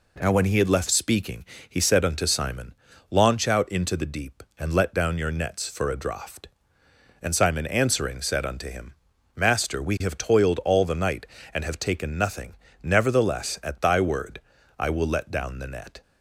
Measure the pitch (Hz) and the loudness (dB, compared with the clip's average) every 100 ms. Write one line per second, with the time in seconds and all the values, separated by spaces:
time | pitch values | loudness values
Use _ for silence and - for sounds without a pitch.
0 | _ - 95 98 95 107 95 95 - - | _ -2 2 4 4 4 4 4 2 -2
1 | - 110 - 58 - - - 90 - 98 | 2 0 0 -12 -16 -20 -8 -2 4 4
2 | 85 78 82 - 67 62 62 _ _ - | 2 -2 -2 -2 -2 -6 -12 _ _ -20
3 | _ 95 110 117 - 107 101 92 85 87 | _ 6 6 4 0 0 0 -2 -2 -2
4 | 76 76 67 _ - _ 80 85 95 92 | -4 -6 -10 _ -20 _ 0 2 2 0
5 | 82 85 78 80 80 - - - 73 65 | -2 -2 -4 -4 -6 -8 -12 -4 -4 -4
6 | 67 52 - - - _ _ _ _ _ | -6 -8 -12 -18 -20 _ _ _ _ _
7 | _ _ - 85 90 78 78 107 131 - | _ _ -4 2 2 2 -2 0 2 0
8 | 67 64 - 71 67 64 65 62 60 _ | -2 -6 -4 -4 -4 -8 -10 -12 -14 _
9 | _ _ _ - 101 120 - 67 73 104 | _ _ _ -2 0 2 -2 -4 -2 -2
10 | 98 - - 110 98 87 - 95 90 82 | -2 -6 4 6 6 2 2 4 4 0
11 | 95 69 - - - 78 78 78 - 90 | -2 -2 -10 -20 -8 -6 -6 -6 -4 -4
12 | 76 80 101 - 64 - _ _ 78 101 | -4 -2 -4 -4 -14 -18 _ _ 2 2
13 | 123 127 107 62 - - 76 69 85 90 | 4 2 2 0 -6 -8 -8 0 2 4
14 | 90 71 - - _ _ _ - 73 80 | 2 -2 -6 -16 _ _ _ -6 -4 0
15 | 80 80 - 71 65 64 67 62 - - | 0 -2 -2 -6 -6 -8 -10 -12 -14 -20
16 | _ _ | _ _